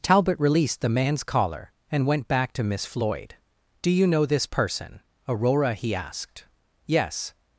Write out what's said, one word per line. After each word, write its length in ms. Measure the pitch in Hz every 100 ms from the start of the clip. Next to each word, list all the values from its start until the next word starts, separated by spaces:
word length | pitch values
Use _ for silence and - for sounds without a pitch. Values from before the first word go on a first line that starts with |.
Talbot 380 | - 190 180 175
released 420 | 147 160 143 -
the 80 | 127
man's 340 | 120 131 147
collar, 480 | - 131 92 80 - _ _
and 160 | 147 135
went 200 | 147 120
back 260 | 131 131
to 100 | -
Miss 220 | 107 101
Floyd. 500 | - 120 110 76 53 - _ _ _ _
"Do 80 | 175
you 180 | 180 190
know 180 | 156 147
this 200 | 143 -
person, 540 | - 101 - - - _ _ -
Aurora?" 460 | 113 120 143 135
he 200 | 107 117
asked. 520 | 92 82 - - - - _ _ _ -
"Yes." 480 | 156 90 - - _ _